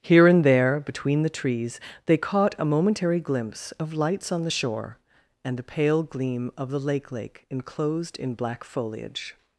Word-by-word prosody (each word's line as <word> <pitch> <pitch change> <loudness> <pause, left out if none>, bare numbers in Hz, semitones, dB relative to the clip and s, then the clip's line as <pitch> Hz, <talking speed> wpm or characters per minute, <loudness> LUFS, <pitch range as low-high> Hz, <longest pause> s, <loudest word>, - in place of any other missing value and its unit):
Here 170 -5 +10
and 175 -1 +8
there, 130 0 +6
between 140 +1 -1
the 160 - +2
trees, 120 -5 -3 0.3
they 165 -2 +6
caught 200 +5 +1
a - - -1
momentary 170 +3 +2
glimpse 130 -9 -5
of 160 -1 -7
lights 160 +7 -2
on 170 -2 -1
the 165 - -2
shore 110 -8 -3 0.5
and 125 -2 -4
the 125 - -8
pale 155 +2 +1
gleam 130 -4 -5
of 135 -2 -7
the 145 +1 -2
lake 140 0 -3
lake 115 -5 -10
enclosed 155 +5 -4
in 130 -1 -5
black 120 0 -6
foliage. 110 -5 -7
145 Hz, 175 wpm, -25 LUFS, 125-165 Hz, 0.5 s, Here